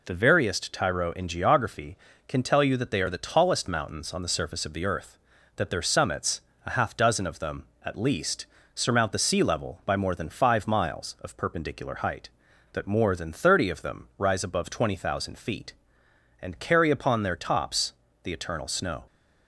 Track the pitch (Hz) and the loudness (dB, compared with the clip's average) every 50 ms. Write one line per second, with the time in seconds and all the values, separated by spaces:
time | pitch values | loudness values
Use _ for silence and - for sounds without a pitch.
0 | _ - 92 87 110 135 175 175 127 101 90 - - - - - 104 92 90 90 | _ -8 -2 4 6 6 6 6 4 2 -2 -4 -6 -8 -4 -2 0 0 0 0
1 | 87 85 - - 92 85 82 87 90 117 147 151 113 95 - - 73 73 - _ | -2 -2 -2 -4 -8 -6 -4 0 4 4 4 4 2 -2 -6 -10 -12 -14 -14 _
2 | - - - _ _ - - 131 123 - 151 143 147 135 131 123 123 - - 98 | -20 -20 -20 _ _ -2 -2 -2 0 2 4 4 4 4 2 0 -2 -2 0 0
3 | 92 92 90 - - - - 160 175 180 160 - - - 87 78 71 - - 78 | 0 0 -2 -6 -8 2 4 4 4 4 2 -2 -2 -4 -4 -4 -4 -6 -8 -10
4 | - - - 90 90 87 - - 85 78 - - - 78 78 82 87 101 87 71 | -10 -8 -8 -6 -4 -4 -2 -2 -2 -4 -4 -8 -8 -8 -6 -4 -2 -2 -2 -2
5 | - - - _ _ _ _ _ _ _ _ - 107 - 101 87 82 - - 165 | -6 -10 -20 _ _ _ _ _ _ _ _ -6 -4 -2 -2 -2 0 2 2 2
6 | 147 98 71 60 - - - - _ _ _ _ _ - - 127 117 - - - | 2 2 0 -2 -2 -4 -4 -4 _ _ _ _ _ -4 0 0 0 0 2 4
7 | 113 117 110 - 98 82 78 - - 76 73 69 - _ _ _ - - - 82 | 4 4 4 2 -2 -4 -4 -4 -6 -6 -6 -8 -12 _ _ _ -10 -10 -6 -2
8 | 107 143 127 76 - - - - - _ _ - _ _ _ - - - 120 120 | 0 0 0 0 -2 -6 -6 -8 -10 _ _ -20 _ _ _ -4 0 4 4 4
9 | 113 107 - 101 - - 190 202 165 98 82 76 69 64 - - _ - 98 98 | 4 2 0 -2 0 2 2 4 4 4 2 0 -2 -10 -12 -6 _ 0 2 2
10 | 98 95 90 - 82 80 - - 135 123 117 110 - 110 107 107 90 76 53 - | 2 0 0 -2 -4 -8 0 2 4 4 4 2 2 0 0 2 2 0 -4 -6
11 | - - - _ - - - - - 95 - 85 76 76 71 - 65 67 65 - | -10 -12 -12 _ -14 -14 -8 -6 -6 -4 -4 -6 -8 -8 -8 -8 -8 -8 -6 -4
12 | - 95 73 - - - _ _ _ _ _ _ _ _ - 90 - 95 101 113 | -4 -4 -4 -6 -12 -20 _ _ _ _ _ _ _ _ -8 -6 -4 0 2 4
13 | 113 101 92 85 85 80 82 - - 175 196 185 127 90 80 - - 73 - - | 4 4 2 0 -4 -8 -8 2 4 6 6 6 4 0 -2 -4 -6 -8 -8 -8
14 | - - _ - 98 98 95 92 - 92 90 90 82 - - - - 104 95 90 | -14 -20 _ 0 2 2 2 0 -2 -2 -2 -4 -4 -4 -2 -2 0 0 0 -2
15 | - 82 71 71 - - - - - - 113 - - - - _ _ _ _ _ | -2 -4 -2 -4 -6 -8 -12 -10 -8 -6 -6 -6 -10 -16 -18 _ _ _ _ _
16 | _ _ _ _ _ _ _ _ - 92 87 - - - 170 165 170 151 139 123 | _ _ _ _ _ _ _ _ -10 -10 -10 -10 0 4 4 6 6 4 2 2
17 | - 139 120 110 104 95 87 - - - 156 101 69 - - - - - _ _ | 2 0 2 2 2 -2 -2 -4 -2 0 0 0 0 -2 -2 -4 -4 -4 _ _
18 | _ _ _ _ _ 92 82 78 - - 87 76 67 - - - 101 90 78 - | _ _ _ _ _ -6 -6 -6 -6 -6 -6 -6 -6 -6 -6 -4 -4 -4 -6 -6
19 | - - _ _ _ _ _ _ _ | -10 -16 _ _ _ _ _ _ _